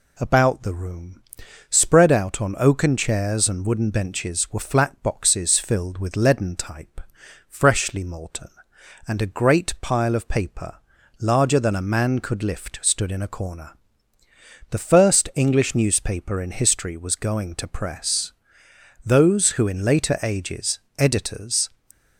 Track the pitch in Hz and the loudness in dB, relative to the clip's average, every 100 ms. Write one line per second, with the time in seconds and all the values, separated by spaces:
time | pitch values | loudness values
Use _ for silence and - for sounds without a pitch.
0 | _ - 123 131 131 - 104 87 90 87 | _ -10 2 4 4 0 -8 -8 -10 -10
1 | 87 92 _ - - - _ - - 160 | -14 -18 _ -20 -20 -20 _ 0 6 6
2 | 170 123 95 - 98 101 131 139 160 131 | 8 4 0 -4 -6 2 2 4 0 0
3 | - 104 101 107 107 92 101 110 113 104 | 0 -2 -2 0 -2 -2 -2 0 0 -2
4 | 95 92 92 85 - 104 - 135 139 _ | -4 -6 -6 -6 -6 -6 0 0 0 _
5 | - - - 98 85 - - 107 90 95 | -6 0 2 2 0 -2 0 -2 -2 -6
6 | 95 104 117 131 95 87 - 80 80 - | -6 2 2 2 -2 -6 -10 -14 -14 -14
7 | - _ - - _ - 143 120 - 98 | -14 _ -20 -20 _ 2 4 4 -4 -6
8 | 90 82 80 - - _ _ _ - - | -8 -10 -14 -16 -18 _ _ _ -20 -16
9 | - 107 104 - 123 160 - - - 123 | -6 -4 -4 2 4 4 0 -10 -2 0
10 | 117 117 - 120 87 - 82 - _ _ | 2 0 -2 -4 -4 -10 -14 -16 _ _
11 | _ _ 110 123 139 143 113 98 95 113 | _ _ 0 2 4 2 2 0 0 0
12 | 123 127 - 107 104 87 - - - - | 0 -2 -4 -4 -4 -4 -10 -6 -4 -2
13 | 98 95 101 - 92 85 78 _ _ _ | -4 -4 -8 -6 -8 -8 -16 _ _ _
14 | _ _ _ _ - - - 110 - 170 | _ _ _ _ -20 -20 -8 -8 6 6
15 | 196 - - - 135 135 131 120 107 - | 8 4 0 0 2 2 2 0 2 0
16 | - 90 - 98 92 - 120 - 92 82 | -2 -6 -6 -6 -6 0 0 0 -6 -10
17 | 87 - 107 107 92 82 - - 95 73 | -8 -4 -2 -4 -6 -8 -8 -6 -8 -6
18 | - - - _ _ _ _ _ - - | -4 -4 -6 _ _ _ _ _ -20 -14
19 | 110 127 165 202 - - 104 92 101 156 | 2 4 6 4 0 0 -2 0 0 0
20 | - - 113 98 87 - - - _ - | 0 -4 -2 -6 -8 -8 -8 -8 _ 0
21 | 139 120 - - 110 - - _ _ _ | 0 0 -4 -12 -6 -4 -4 _ _ _
22 | _ | _